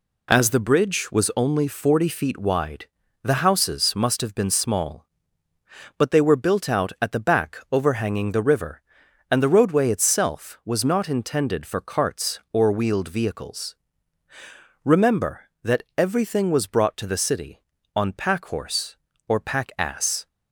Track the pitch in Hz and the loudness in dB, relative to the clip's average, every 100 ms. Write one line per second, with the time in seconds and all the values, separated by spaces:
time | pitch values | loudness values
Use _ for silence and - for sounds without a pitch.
0 | _ _ - 120 117 131 107 147 202 - | _ _ 2 2 4 0 2 2 2 -4
1 | - 107 104 - 127 151 143 - 143 156 | -2 -2 0 0 0 0 -2 -2 2 2
2 | 170 - 139 - 98 90 76 73 - _ | 0 -2 -4 -2 -2 -2 -4 -10 -18 _
3 | _ _ 113 131 170 190 - 71 - 101 | _ _ -4 0 2 2 -2 -2 -2 0
4 | 120 - 117 107 98 - - 101 80 - | -2 -2 -4 -4 -2 -2 0 -2 -2 -8
5 | _ _ _ _ _ _ _ - - _ | _ _ _ _ _ _ _ -20 -20 _
6 | 139 160 151 143 165 202 - 110 95 - | 4 4 6 4 4 0 0 -2 -2 -4
7 | 110 120 110 151 78 - - 135 143 117 | -4 -2 0 0 0 -14 -2 0 2 0
8 | 107 104 104 107 113 143 78 - _ _ | -2 -2 0 0 2 0 -2 -14 _ _
9 | _ _ _ 131 135 196 233 147 131 104 | _ _ _ 2 4 4 4 2 2 2
10 | - - 147 78 - - - 113 123 185 | 0 0 -2 -4 -16 -14 -6 -2 0 0
11 | 180 131 - 147 139 85 - 95 - - | 0 -4 -2 -4 -2 -4 -6 -8 -4 -2
12 | 120 - - - _ 113 110 104 117 104 | -2 -2 -8 -8 _ 2 2 2 0 -2
13 | 85 104 110 - - - - _ _ _ | -2 -4 -4 -4 -14 -12 -12 _ _ _
14 | _ _ _ - - - - _ 127 165 | _ _ _ -20 -20 -20 -20 _ 2 4
15 | 233 196 95 - _ _ 107 123 - - | 4 2 -2 -6 _ _ -2 -2 -2 -2
16 | 185 233 226 208 190 151 104 113 107 - | 0 -2 -2 -2 2 0 2 0 0 -2
17 | 98 92 - 117 73 - _ _ _ - | -6 -4 -2 -4 -6 -16 _ _ _ -2
18 | 101 95 - 185 - 76 - - - _ | -2 -2 -4 -4 -4 -8 -6 -8 -8 _
19 | _ _ - 110 - 135 - - 78 - | _ _ -2 -2 0 -4 -4 -6 -6 -4
20 | - - - _ _ | -4 -6 -10 _ _